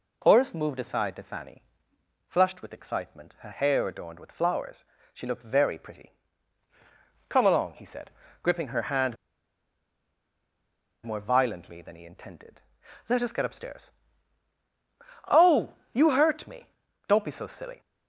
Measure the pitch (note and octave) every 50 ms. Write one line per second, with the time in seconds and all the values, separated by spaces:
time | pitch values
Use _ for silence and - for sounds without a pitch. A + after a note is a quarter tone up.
0 | _ _ _ _ - E3+ G3 A#3+ C4 - - E3 D3+ D3+ C3 B2 B2 - - A#2
1 | G#2+ G2 F#2 - G2 - - F2 C#2+ C2 - - _ _ _ _ _ _ _ _
2 | _ _ _ _ _ _ - F3 F#3 F3+ - - - - - - - - A#2 G2
3 | F2+ _ _ D2+ D2+ D#2 - _ - G#2+ G#2 - C#3 C#3+ C#3 B2+ A2 F#2+ F2+ -
4 | F2+ E2+ E2 D2+ - - - - E3 F3 F3 - - - - - _ _ _ _
5 | _ _ _ - - B2 B2 A#2+ - A2+ A#2+ C#3 D3 A2+ E2 D#2+ - - F2+ D#2+
6 | - - _ _ _ _ _ _ _ _ _ _ _ _ _ _ _ - _ _
7 | _ _ _ _ _ _ - C4+ A3+ G3 F3+ C#3 G2 F2 D#2 - G#2 - - -
8 | - - _ _ - - - _ - E3+ E3+ E3+ D3+ A#2 A#2+ B2 G#2+ - C#3+ C3+
9 | C3 B2+ A#2 - _ _ _ _ _ _ _ _ _ _ _ _ _ _ _ _
10 | _ _ _ _ _ _ _ _ _ _ _ _ _ _ _ _ _ _ _ _
11 | - A#2 G#2+ G#2 G2+ A2 B2 B2+ C3 A#2+ G2 F2 F2 - F2 F2 F2 F2 E2+ E2
12 | E2+ E2+ F2+ - - G2 F2 - - - _ - _ _ _ _ _ - - -
13 | _ - A#3+ A#3+ A#3+ A#3 - - B2+ C3 - - - C2+ - - - - _ _
14 | _ _ _ _ _ _ _ _ _ _ _ _ _ _ _ _ _ _ _ _
15 | - - - - - - - D#4 F4 F4+ D#4 A#3 D3 - - _ _ _ _ A#3
16 | D#4 E4 B3+ C4+ D4+ E4 - - - - F2 - - _ _ _ _ _ _ _
17 | _ - G3+ A2 G#3 D3+ C3+ - A2 F#2+ - - - B1 A#1 - _ _ _ _
18 | _